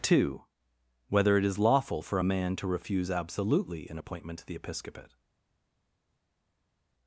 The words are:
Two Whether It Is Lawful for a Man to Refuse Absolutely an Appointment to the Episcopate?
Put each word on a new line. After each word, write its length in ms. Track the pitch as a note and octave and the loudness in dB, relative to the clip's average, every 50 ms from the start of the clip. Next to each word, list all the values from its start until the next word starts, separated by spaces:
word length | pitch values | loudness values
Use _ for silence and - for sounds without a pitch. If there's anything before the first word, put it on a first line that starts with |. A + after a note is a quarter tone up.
Two 440 | - - F3+ D3 F#2+ C#2+ C2 - - _ _ _ _ _ _ _ _ _ _ _ _ _ | 4 4 4 4 4 2 -2 -8 -14 _ _ _ _ _ _ _ _ _ _ _ _ _
Whether 280 | G#2 G2+ G2 G2+ G2+ | 2 4 6 6 4
It 80 | G2+ G2 | 4 4
Is 140 | G2+ F#2 G2+ | 2 2 2
Lawful 420 | G#2 A2+ B2+ C#3 - - F2 D#2 | 4 4 4 4 2 -2 -6 -6
for 180 | - - G2+ | -4 -2 -2
a 60 | F#2 | 0
Man 320 | F2+ F#2+ F#2+ F#2 F#2 F2+ F#2 | 2 2 0 0 0 -2 -2
to 100 | - - | -2 -2
Refuse 440 | F#2 F2+ F2 - - G2+ F#2+ F2+ F2+ | -2 -2 -4 -4 -2 -2 -2 0 0
Absolutely 760 | F2+ F2 E2 E2 - - G2 G#2 C3+ F#3+ - E2+ F2 D#2+ D2+ - | -2 -4 -4 -4 -4 -4 0 2 0 0 0 -4 -8 -10 -8 -10
an 100 | E2+ | -10
Appointment 420 | D#2+ - - F#2 E2+ - E2 E2 E2 | -10 -8 -8 -10 -10 -8 -10 -12 -12
to 80 | - | -10
the 80 | - E2+ | -10 -10
Episcopate? 600 | E2 - - D#2+ - - - - - - - _ _ _ _ _ _ _ _ _ _ _ _ _ _ _ _ _ _ _ _ _ _ _ _ _ _ _ _ _ _ _ _ _ _ _ _ _ _ _ | -8 -8 -10 -10 -10 -12 -12 -14 -16 -20 -20 _ _ _ _ _ _ _ _ _ _ _ _ _ _ _ _ _ _ _ _ _ _ _ _ _ _ _ _ _ _ _ _ _ _ _ _ _ _ _